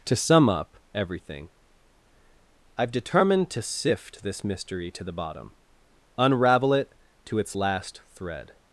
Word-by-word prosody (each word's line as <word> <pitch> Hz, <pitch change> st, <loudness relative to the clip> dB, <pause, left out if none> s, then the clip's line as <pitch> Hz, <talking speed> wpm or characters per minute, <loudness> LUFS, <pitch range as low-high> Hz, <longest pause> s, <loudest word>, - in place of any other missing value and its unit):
To 130 Hz, -, +1 dB
sum 155 Hz, +3 st, +7 dB
up 95 Hz, -, -4 dB, 0.2 s
everything, 75 Hz, +2 st, -7 dB, 1.3 s
I've 120 Hz, +1 st, -1 dB
determined 185 Hz, -, +3 dB
to 120 Hz, -, -5 dB
sift 110 Hz, -, -3 dB
this 100 Hz, -1 st, -7 dB
mystery 95 Hz, -3 st, -7 dB
to 100 Hz, -, -12 dB
the 90 Hz, +1 st, -10 dB
bottom 85 Hz, -3 st, -10 dB, 0.7 s
unravel 125 Hz, +1 st, +5 dB
it 140 Hz, -1 st, 0 dB, 0.3 s
to 110 Hz, -, -3 dB
its 100 Hz, -1 st, -4 dB
last 100 Hz, -1 st, -3 dB
thread. -, -, -12 dB
110 Hz, 130 wpm, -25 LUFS, 95-135 Hz, 1.3 s, sum